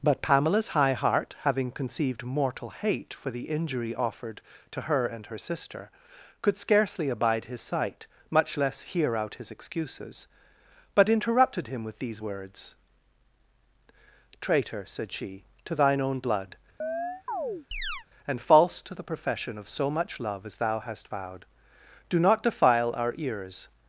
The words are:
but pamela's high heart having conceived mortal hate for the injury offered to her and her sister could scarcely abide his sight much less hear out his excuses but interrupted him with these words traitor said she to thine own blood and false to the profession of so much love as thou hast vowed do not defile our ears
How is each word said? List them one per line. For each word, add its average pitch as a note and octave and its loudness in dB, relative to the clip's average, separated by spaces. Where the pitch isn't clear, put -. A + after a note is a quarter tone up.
but C#3+ 4
pamela's D#3 4
high C#3 4
heart B2 0
having C3 0
conceived C3 -2
mortal B2+ -4
hate E3 -4
for - -6
the A#2+ -6
injury C3 -2
offered A2+ -4
to C3 -6
her C3+ 2
and A2 -6
her A2 -8
sister - -8
could G3+ 2
scarcely E3 2
abide A2+ 2
his B2 -8
sight - -4
much D#3 2
less C#3 0
hear C#3+ 0
out G#2+ -2
his - -10
excuses - -8
but G3 8
interrupted A3+ 4
him A#2+ -6
with A2 -8
these A2+ -4
words G2 -8
traitor B2+ 0
said - -6
she G2 -8
to E3 -6
thine C#3 6
own C3+ 0
blood G2+ 0
and C3 -4
false E3 6
to - -12
the D#3 -10
profession B2 -4
of G#2 -12
so C#3+ 0
much D#3+ -4
love G#2 -4
as G#2 -10
thou A2 0
hast G#2 -10
vowed F#2 -10
do F3 4
not G3 6
defile A#2+ 4
our A#2+ 0
ears G#2 -6